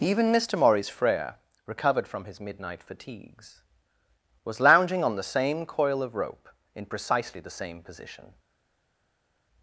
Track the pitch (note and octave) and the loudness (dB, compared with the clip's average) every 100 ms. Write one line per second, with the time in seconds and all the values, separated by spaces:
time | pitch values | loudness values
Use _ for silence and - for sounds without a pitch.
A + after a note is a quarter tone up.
0 | D#3+ G3+ A3+ A#3 A3+ F#3 B2+ G#2 G2 - | 0 2 2 2 0 4 6 6 0 -2
1 | A#2+ F2+ C2+ - _ _ - A2 C#3+ C3 | 0 0 -4 -12 _ _ -14 -2 0 0
2 | G2+ G#2 G2+ F2+ G#2 G2+ F#2 F2 - F#2 | -4 -12 -12 -14 -14 -10 -12 -12 -14 -16
3 | - A2+ - - A2 - _ _ _ _ | -14 -16 -18 -20 -20 -20 _ _ _ _
4 | _ _ _ _ A2+ A2 C3+ E3 F3+ F#3 | _ _ _ _ -12 4 8 8 6 0
5 | C#3+ G2 F#2 C3+ C3+ D#3 D#3+ - C#3+ C3+ | 0 -2 -2 -2 -2 -4 -6 -2 0 0
6 | B2+ A2 D#2 - - _ _ - G2+ G#2 | -4 -4 -6 -8 -20 _ _ -14 -10 -10
7 | - B2 - F#2 E2+ - F#2 E2+ E2+ E2+ | 0 0 0 -14 -14 -12 -12 -12 -16 -16
8 | - - - - _ _ _ _ _ _ | -16 -18 -20 -20 _ _ _ _ _ _
9 | _ _ _ _ _ _ | _ _ _ _ _ _